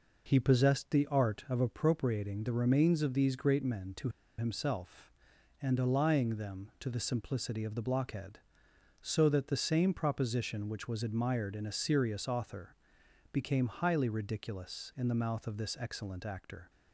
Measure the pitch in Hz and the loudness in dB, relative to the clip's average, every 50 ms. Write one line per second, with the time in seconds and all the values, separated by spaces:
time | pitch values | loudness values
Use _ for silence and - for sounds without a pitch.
0 | _ _ _ _ _ - 139 131 - - 131 120 135 139 139 - - _ - 143 | _ _ _ _ _ 2 2 4 6 6 6 8 6 6 4 2 0 _ 2 2
1 | 143 - 143 139 127 110 104 - - - 131 120 127 113 _ - - 156 165 - | 2 4 2 2 2 2 0 -4 -6 -4 0 0 0 0 _ 2 2 2 2 2
2 | - 123 113 104 101 101 98 104 107 123 117 120 123 123 131 143 156 170 175 151 | 0 0 0 0 -2 -2 -4 -4 -2 -2 0 2 4 4 6 6 6 6 4 4
3 | 151 139 123 135 135 135 131 - - 143 139 147 139 131 117 98 92 95 95 - | 2 0 2 2 2 2 0 2 2 2 2 4 2 -2 -2 -2 -6 -8 -8 -6
4 | - 120 - _ _ _ _ - 117 113 104 - - 147 123 90 95 - - - | -6 -6 -6 _ _ _ _ -4 -4 -4 -4 -2 -2 -2 -2 -4 -6 -12 -18 -20
5 | - _ _ _ _ _ _ _ _ _ _ _ - 135 127 123 127 123 127 135 | -20 _ _ _ _ _ _ _ _ _ _ _ -2 0 0 2 2 2 2 2
6 | 151 160 156 143 123 117 110 104 107 101 95 95 98 107 _ _ - 139 113 120 | 4 4 2 2 2 0 -2 -2 -4 -8 -8 -10 -12 -14 _ _ -8 -6 -4 -4
7 | - - 127 117 - - 135 123 - - 110 110 110 110 107 117 107 123 127 131 | -2 -2 -2 -2 -2 -2 -6 -4 -4 -4 -4 -4 -4 -4 -4 -4 -2 -2 -2 -2
8 | 127 - - 101 90 98 107 - _ _ _ _ _ _ _ _ _ _ _ _ | -2 -4 -8 -10 -10 -12 -16 -20 _ _ _ _ _ _ _ _ _ _ _ _
9 | - - - - 156 151 143 143 135 - 139 - - - 160 160 180 190 180 - | -10 -4 2 4 4 6 4 2 0 0 -4 -2 0 0 2 4 4 2 2 0
10 | - 147 131 - 135 117 117 123 113 - - 104 104 104 110 104 - - 117 107 | -2 -2 0 0 -2 0 0 -2 -2 -2 -4 -4 -4 -4 -4 -6 -4 -6 -4 -4
11 | 120 113 107 113 120 127 127 120 107 98 101 107 107 107 98 - - - 151 143 | -2 -2 0 0 0 0 0 0 -2 -4 -4 -6 -6 -4 -4 -4 0 2 2 2
12 | 127 113 104 98 - - 123 120 110 - - 98 87 - _ _ _ _ _ _ | 2 2 -2 -4 -4 -2 -2 -4 -4 -6 -10 -12 -12 -14 _ _ _ _ _ _
13 | _ _ _ _ _ _ - 139 131 - 143 131 127 113 - - 170 175 175 156 | _ _ _ _ _ _ -4 -4 0 0 0 2 2 0 -2 -2 0 0 2 2
14 | 131 117 107 110 107 101 110 101 - - 101 92 90 - - - - - _ - | 0 0 0 -2 -4 -4 -6 -6 -6 -8 -8 -8 -8 -10 -12 -14 -14 -14 _ -4
15 | 123 120 120 117 117 113 113 110 - 120 107 104 110 98 - - 120 - - - | -2 0 0 0 0 -2 -4 -4 -6 -6 -6 -4 -6 -6 -6 -8 -8 -8 -6 -8
16 | 110 98 92 90 - 107 95 92 - - - 87 87 - _ _ _ _ | -8 -6 -8 -6 -6 -8 -8 -10 -12 -14 -14 -14 -16 -20 _ _ _ _